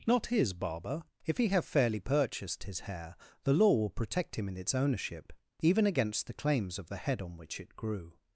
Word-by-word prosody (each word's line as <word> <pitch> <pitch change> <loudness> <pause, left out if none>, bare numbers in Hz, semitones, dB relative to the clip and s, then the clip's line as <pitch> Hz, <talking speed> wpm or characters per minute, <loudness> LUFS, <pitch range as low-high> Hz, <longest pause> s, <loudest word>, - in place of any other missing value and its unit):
"Not 240 0 +4
his, 175 - +3
barber? 95 - -4 0.2
If 160 - -1
he 235 -3 +3
have 190 -3 +3
fairly 120 -7 +3
purchased 125 -7 0
his 95 -3 -6
hair, 85 -4 -8 0.3
the 135 - +4
law 210 +7 +7
will 110 -2 +1
protect 120 - -3
him 105 -3 -2
in 95 -1 -6
its 95 +6 0
ownership, 130 -4 -1 0.3
even 190 +7 +6
against 130 - +1
the 120 - -7
claims 110 -12 0
of 90 - -10
the 100 - -6
head 125 +4 -2
on 85 -2 -9
which 80 -2 -8
it - - -14
grew. 95 -7 -6
110 Hz, 210 wpm, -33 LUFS, 95-150 Hz, 0.3 s, law